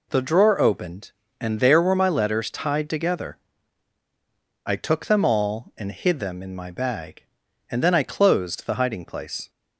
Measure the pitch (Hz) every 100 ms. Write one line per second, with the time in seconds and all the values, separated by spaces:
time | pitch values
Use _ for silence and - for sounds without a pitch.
0 | _ 131 131 170 214 190 127 95 85 90
1 | - _ _ _ 113 110 127 156 180 185
2 | 190 147 104 107 110 - 151 147 151 156
3 | 165 175 78 - _ _ _ _ _ _
4 | _ _ _ _ _ _ - 101 - 156
5 | - 208 160 110 104 110 127 - 214 -
6 | 180 151 98 90 95 92 90 92 127 104
7 | 80 - _ _ _ _ _ 123 160 175
8 | 127 - 196 117 90 - - 107 127 101
9 | 82 85 76 - - _ _